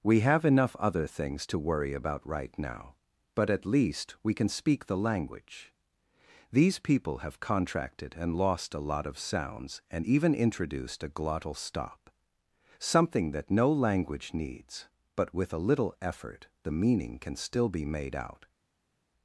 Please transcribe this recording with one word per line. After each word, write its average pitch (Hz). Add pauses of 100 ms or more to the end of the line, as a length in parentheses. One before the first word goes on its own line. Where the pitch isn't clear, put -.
We 107
have 151
enough 135
other 87
things 71
to -
worry 76
about 69
right 73
now, 62 (400)
but 107
at 92
least 117
we 110
can 107
speak -
the 95
language. 92 (760)
These 165
people 78
have 76
contracted 82
and 85
lost 92
a 76
lot 73
of 71
sounds 69
and 82
even 147
introduced 76
a 78
glottal 78
stop, - (680)
something 135
that 73
no 117
language 98
needs, - (280)
but -
with 90
a 82
little 131
effort - (160)
the 76
meaning 80
can -
still 120
be 82
made 73
out." - (800)